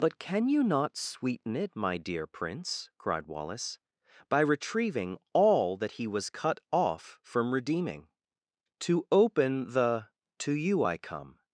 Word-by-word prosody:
"But 160 0 +2
can 210 +8 0
you 290 0 +5
not 150 - +1
sweeten 120 -3 -4
it, 200 +4 -4
my 95 -4 -1
dear 85 -1 -5
prince," - - -6
cried - - -3
Wallace, 75 -1 -6 0.5
"by 140 - +4
retrieving 150 - +1
all 185 - +6
that 105 +2 -6
he 115 - -3
was 105 -2 -3
cut - - -2
off - - 0
from 120 +2 0
redeeming? 130 - -2 0.7
To 170 -1 +1
open 135 - +5
the 120 -3 +1 0.3
to 145 - -1
you 180 +7 +2
I 85 -2 +1
come." 70 -4 -12
130 Hz, 145 wpm, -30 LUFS, -, 0.7 s, all